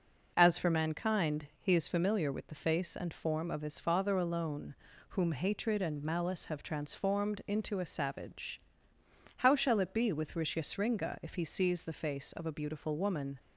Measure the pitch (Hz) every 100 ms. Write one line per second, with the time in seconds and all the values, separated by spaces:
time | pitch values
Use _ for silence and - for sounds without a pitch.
0 | - - _ - 175 - 175 160 160 151
1 | 220 220 160 151 147 _ - 175 - 175
2 | 180 220 147 143 - - 165 165 180 -
3 | 175 - 160 156 165 151 151 - - 175
4 | 190 190 170 170 165 147 151 - - -
5 | - - 175 131 180 208 226 208 175 147
6 | 151 170 175 185 - 151 - 151 147 -
7 | 196 202 208 202 - 208 - 196 175 -
8 | 143 - 90 - - - - _ _ _
9 | _ - - - 254 285 277 220 185 220
10 | 240 151 156 170 160 - - - 220 220
11 | 160 - 151 - 165 - 185 180 - 156
12 | 156 143 - - 160 151 147 151 156 151
13 | 202 170 139 139 -